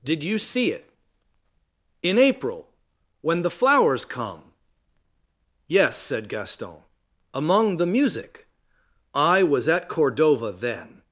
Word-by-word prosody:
"Did 150 +3 -2
you 215 +6 -2
see 250 - 0
it - - -13 1.1
in 185 +5 +1
April, 425 - +2 0.5
when 170 +1 -1
the 175 - -1
flowers 260 - +3
come?" - - -10 1.2
"Yes," - - +3
said - - -1
Gaston, - - -8 0.5
among 185 +6 +1
the 175 - +1
music. 285 - -2 0.7
"I 185 +2 +4
was 150 -4 +1
at 175 +2 +1
Cordova 145 -5 +1
then." 115 +5 -8
175 Hz, 115 wpm, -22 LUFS, 155-250 Hz, 1.2 s, I